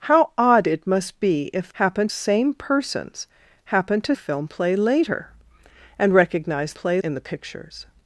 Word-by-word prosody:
How 315 +1 +5
odd 235 -3 +6
it 160 +1 -2
must 190 -1 -1
be 170 -8 0
if 185 0 -6
happen 205 +1 0
same 225 +8 +1
persons 275 0 -4 0.4
happen 205 +1 0
to 285 - 0
film 150 - -4
play 180 +4 -2
later, 250 +11 0 0.7
and 200 -1 +3
recognize 165 -5 +2
play 180 +3 -2
in 160 -6 -2
the 130 - -8
pictures." 60 0 -13
190 Hz, 150 wpm, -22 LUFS, 170-235 Hz, 0.7 s, odd